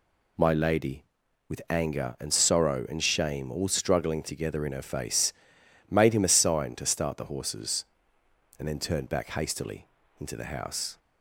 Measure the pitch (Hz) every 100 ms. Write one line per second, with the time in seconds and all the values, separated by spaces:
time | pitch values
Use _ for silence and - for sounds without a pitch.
0 | _ _ _ - 82 78 80 80 71 69
1 | _ _ _ _ _ - - 85 82 71
2 | 64 60 76 - - 85 78 65 60 78
3 | - - 78 71 65 71 95 - - 87
4 | 80 80 - 73 80 76 73 67 - 69
5 | 60 - - _ _ _ _ - _ 98
6 | 113 110 92 - 92 80 65 60 69 -
7 | 73 - 58 69 - 53 53 - - _
8 | _ _ _ _ _ - 73 76 - 80
9 | 64 71 - - 78 - 53 50 - _
10 | _ _ 69 57 62 69 50 - - -
11 | _ _